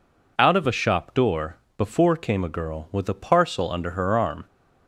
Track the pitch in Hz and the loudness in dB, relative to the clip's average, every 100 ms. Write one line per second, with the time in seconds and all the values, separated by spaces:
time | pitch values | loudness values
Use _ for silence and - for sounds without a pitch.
0 | _ _ _ - 135 185 139 - 117 90 | _ _ _ 2 4 4 0 0 0 0
1 | - - 123 80 78 - _ - 104 - | 0 0 0 0 -6 -10 _ -6 -4 2
2 | 170 160 - 101 87 85 80 78 80 98 | 2 2 -2 -2 -2 -4 -6 -8 -6 -4
3 | 95 98 - 175 175 - 87 87 85 87 | -4 -8 2 2 2 -2 -2 -2 -4 -2
4 | 92 113 92 80 - _ _ _ | 0 0 0 -4 -14 _ _ _